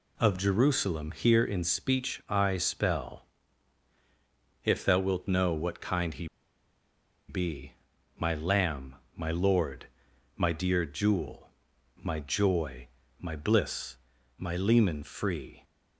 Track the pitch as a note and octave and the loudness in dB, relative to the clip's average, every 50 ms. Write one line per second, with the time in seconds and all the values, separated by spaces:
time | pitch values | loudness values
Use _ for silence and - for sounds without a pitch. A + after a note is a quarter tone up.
0 | _ _ _ - A#2+ G#2+ F#2 F2+ F#2+ G2 F#2+ G2+ C3 D3 C3 - - G2 E2 D#2 | _ _ _ 2 2 2 2 2 0 2 4 4 4 2 2 0 -2 -2 -2 -2
1 | D2+ D#2 - - - A#2 A2+ A2+ A#2 A#2 G#2 F2+ E2+ - - - - - C3 C3 | -4 -6 -8 0 4 4 4 4 4 0 -2 -2 -2 -2 -4 -4 -2 -2 -2 -2
2 | B2+ - - - - - G#2 G2+ G2+ G2 F#2+ F2+ - - - _ G#2+ F#2+ E2+ D2 | -2 -8 -12 -12 -8 -2 0 0 2 2 0 -2 -4 -4 -2 _ 0 0 0 -2
3 | - - - - _ _ _ _ _ _ _ _ _ _ _ _ _ _ _ _ | -4 -8 -12 -16 _ _ _ _ _ _ _ _ _ _ _ _ _ _ _ _
4 | _ _ _ _ _ _ _ _ _ _ _ _ _ G2+ F#2+ - - - F#2 F#2+ | _ _ _ _ _ _ _ _ _ _ _ _ _ -2 -2 0 2 2 2 2
5 | F#2 F#2+ F#2+ F2+ - - F#2 F#2 F#2 F2+ E2 D#2 D#2+ F2 - - - - F#2 F2+ | 2 0 -2 -2 0 0 2 2 2 2 0 0 -2 -4 -4 -6 -6 -4 -2 -2
6 | F2 E2 D2+ - E2+ D#2+ _ _ _ _ _ _ _ _ _ _ _ _ _ _ | -2 -2 -4 -6 -10 -10 _ _ _ _ _ _ _ _ _ _ _ _ _ _
7 | _ _ _ _ _ - - F#2+ F2+ F2 D2+ C2+ C#2 C#2+ - _ _ _ _ _ | _ _ _ _ _ -8 -4 -2 -2 -2 -2 -6 -10 -14 -18 _ _ _ _ _
8 | _ _ _ - - E2 E2 D2+ D#2+ F2+ G2 G2+ F#2 E2 D2 C#2 C2 C2 C2 - | _ _ _ -2 0 0 0 0 0 2 2 2 2 0 -2 -4 -8 -12 -16 -20
9 | _ _ _ - E2 D#2+ E2 F2 F#2 G2 F#2+ F2+ E2 C#2 - - - - _ _ | _ _ _ -6 -4 -2 0 2 2 4 4 4 2 0 -6 -12 -16 -20 _ _
10 | _ _ _ _ _ _ _ - F2+ E2+ E2 D#2 F#2 F2+ F#2 F2+ E2+ D2 D2+ - | _ _ _ _ _ _ _ -2 0 0 0 0 0 0 2 0 0 -2 -4 0
11 | G2+ G#2+ G#2 F2 D#2 D2+ D2 - - - _ _ _ _ _ _ _ _ _ - | 0 2 2 0 -2 -6 -10 -16 -20 -20 _ _ _ _ _ _ _ _ _ -8
12 | F2 F2 D#2+ D#2 D2 - - - G2+ F#2+ F2+ E2+ D#2 C#2 B1 B1+ C2 - _ _ | -6 -4 -4 -4 -4 -6 0 2 2 2 2 2 -2 -4 -8 -12 -16 -18 _ _
13 | _ _ _ _ - E2 D#2+ D2+ D#2 G#2 A2 G#2 - - - - - - - _ | _ _ _ _ -8 -8 -8 -4 0 4 4 4 4 2 -8 -10 -12 -14 -16 _
14 | _ _ _ _ _ _ _ - F#2 F2 E2+ F2+ F#2+ G#2 A#2 A#2+ A2 F#2 D#2 D2 | _ _ _ _ _ _ _ -8 -6 -4 -2 0 2 4 6 6 6 4 0 -4
15 | C#2+ - - - - G2+ F2 D#2 C2+ - C#2 - _ _ _ _ _ _ _ | -8 -12 -8 -4 -4 -2 -2 -4 -6 -10 -16 -20 _ _ _ _ _ _ _